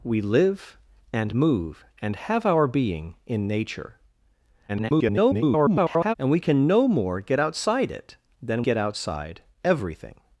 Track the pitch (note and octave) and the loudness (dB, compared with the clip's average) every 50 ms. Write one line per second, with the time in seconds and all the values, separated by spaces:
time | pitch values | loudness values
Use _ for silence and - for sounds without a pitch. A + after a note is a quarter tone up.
0 | - A#2+ A2+ A2 G2+ G2+ G#2+ C#3 F#3 F#3+ G3 F#3+ - - - - _ _ - - | -2 0 -2 0 0 2 2 4 4 2 0 -4 -12 -20 -20 -20 _ _ -20 -20
1 | _ - - A2+ A2 E2+ - B2 D3 E3 C#3 F#2+ E2+ D#2 D2 - - _ _ - | _ -6 -4 -2 -2 -2 0 0 2 2 2 0 -2 -6 -10 -16 -20 _ _ -8
2 | - G#2+ G#2 - - - A3 A#3 A3 G#3 E3+ D#3+ D3+ C3 A#2+ C#3 C3 G#2 E2+ D#2 | -6 -6 -6 -6 -4 -4 -4 0 0 2 2 2 2 2 0 0 0 0 -2 -6
3 | D#2 E2 - _ _ - A#2+ G#2+ G2+ G2+ G#2 G#2+ A2 - - - - - - _ | -8 -12 -14 _ _ -6 -4 -2 -2 0 -2 -2 -4 -4 -8 -12 -12 -14 -16 _
4 | _ _ _ _ _ _ _ _ _ _ _ _ _ - G#2 G#2 A2 A2+ D3 D#3 | _ _ _ _ _ _ _ _ _ _ _ _ _ -6 -4 -4 0 0 2 2
5 | C3 G#2+ G2+ - G#3+ B3+ A#3 - - D3 A2+ D#3 D3 C#3 F#3+ F3 F3+ D#3+ - E3 | 2 2 2 4 2 4 2 2 2 2 4 4 4 4 4 4 2 2 2 0
6 | E3+ G#3+ A3+ - C#3 C3 D3+ F3 - - D3 C3+ C3+ D#3 F#3+ A3+ C4+ C4+ G#3 C3 | 0 0 -2 0 0 0 0 2 2 2 2 4 4 4 4 4 4 4 2 2
7 | G2 F#2 F2+ F#2+ G2 - C3 C3+ D3+ D#3 - - - G#3+ A3 C4+ A#3+ - - - | 0 0 -4 -6 -2 -2 0 0 0 -2 -4 -4 -2 -2 0 0 -2 -4 -6 -12
8 | _ - - _ _ _ _ _ - A#2 A2+ A#2 A#2+ B2 A#2 A2 G#2 G#2+ G2+ - | _ -18 -20 _ _ _ _ _ -6 -4 -2 0 0 0 2 2 0 -2 -4 -4
9 | - - D#2+ D2 D2 D#2 - - _ _ _ _ - F3 F#3 C#3+ G#2 E2+ D2+ - | -6 -6 -6 -6 -8 -10 -14 -18 _ _ _ _ 0 0 0 0 -2 -6 -8 -10
10 | - A1 - - _ _ _ _ | -14 -20 -20 -20 _ _ _ _